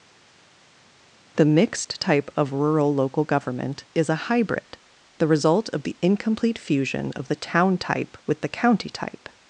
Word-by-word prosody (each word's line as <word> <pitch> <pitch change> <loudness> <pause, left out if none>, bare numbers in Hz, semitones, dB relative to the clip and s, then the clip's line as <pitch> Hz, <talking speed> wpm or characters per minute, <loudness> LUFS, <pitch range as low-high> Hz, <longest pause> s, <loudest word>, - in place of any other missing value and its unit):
The 160 - +6
mixed 160 +10 +2
type 150 -6 +1
of 145 -2 -1
rural 145 +1 +2
local 140 +3 0
government 140 -1 -3
is 165 -2 +1
a 160 +8 -1
hybrid, 235 -2 -1 0.4
the 165 - +2
result 160 +7 +3
of 155 -3 -4
the - - -7
incomplete 220 +5 +1
fusion 135 -5 -2
of 145 -3 -9
the 150 - -1
town 175 +4 +2
type - - -4
with - - -1
the - - -3
county 235 -5 +2
type. - - -10
155 Hz, 150 wpm, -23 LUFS, 145-185 Hz, 0.4 s, The